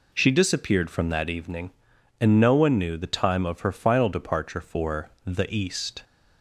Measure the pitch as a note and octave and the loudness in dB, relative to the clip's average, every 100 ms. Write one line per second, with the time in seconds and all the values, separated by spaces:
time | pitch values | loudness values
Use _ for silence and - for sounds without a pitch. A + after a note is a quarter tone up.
0 | _ - C3+ C3+ F3+ - - G2 E2 - | _ 0 2 4 2 -2 0 0 0 -4
1 | E2 D#2+ D#2+ E2+ D#2+ E2+ F2+ _ _ _ | -2 -2 -4 -8 -8 -10 -12 _ _ _
2 | _ _ A2 G#2+ A#2 C#3 D#3 A#2+ F2 E2 | _ _ 4 6 6 4 4 2 -2 -4
3 | F2+ - G2 F#2 F2+ F2 G2+ - A2+ B2 | -6 0 0 2 -2 -2 -4 0 2 2
4 | A#2 D#2+ - D#2+ D2+ - - - D#2+ D#2 | 2 -2 -4 -4 -4 -10 -8 -6 -4 -4
5 | - _ - F2+ F#2+ G#2+ F#2 - - - | -8 _ -8 -4 -4 -4 -6 -8 -10 -12
6 | _ _ _ _ | _ _ _ _